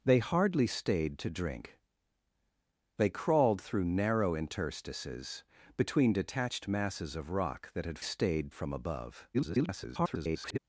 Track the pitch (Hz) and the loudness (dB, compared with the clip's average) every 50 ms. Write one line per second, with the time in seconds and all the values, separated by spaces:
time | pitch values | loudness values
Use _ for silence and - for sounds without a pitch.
0 | _ 131 127 123 110 - 170 175 196 - - 151 123 113 - - - - 104 82 | _ 6 6 6 6 2 2 4 4 4 4 2 2 2 0 -4 0 0 2 2
1 | 78 76 71 - - 87 80 85 90 80 65 58 - - - _ _ _ _ _ | 2 0 -2 -4 -6 -6 -2 -2 -2 -2 -4 -6 -10 -14 -18 _ _ _ _ _
2 | _ _ _ _ _ _ _ _ _ _ _ _ _ _ _ _ _ _ _ - | _ _ _ _ _ _ _ _ _ _ _ _ _ _ _ _ _ _ _ 2
3 | 110 98 - - - - 156 156 135 117 107 98 - - - 101 90 87 90 98 | 2 2 2 0 0 4 6 6 6 6 4 2 -2 -2 0 0 2 2 2 2
4 | 101 110 113 110 104 90 82 78 80 78 - - 85 73 69 - - 73 69 - | 2 2 2 2 2 2 2 0 -2 -4 -2 -2 -2 -2 -4 -6 -10 -10 -10 -8
5 | - 69 62 64 65 - - - _ _ _ - - - - - 123 - - 156 | -8 -8 -8 -10 -10 -12 -14 -14 _ _ _ -20 -20 -14 -2 -2 -2 2 4 4
6 | 135 117 95 98 90 - - 135 123 120 - - - 101 101 104 101 98 - - | 4 6 4 2 0 -2 -4 -4 -4 -4 -6 -6 -4 -2 0 0 0 -2 -4 -6
7 | 92 73 76 80 71 76 90 98 92 73 - - - - _ 90 80 85 76 - | -8 -6 -6 -8 -6 -2 -2 0 0 -2 -4 -8 -12 -8 _ -6 -6 -6 -6 -6
8 | - - - - 123 95 80 78 76 71 - - 90 73 71 69 62 85 78 64 | -8 -10 -2 0 0 2 2 0 -2 -4 -6 -8 -6 -4 -4 -4 -4 -6 -6 -6
9 | 58 60 - - - _ - 123 - 78 85 - 294 - 92 - - 62 64 - | -8 -10 -14 -18 -20 _ -2 -2 -2 2 0 0 0 0 -4 -8 -10 -10 -2 -2
10 | 170 - - - 73 76 80 - - - - 139 _ | -2 -2 -2 -2 -2 -2 -2 -2 -4 -6 -8 -6 _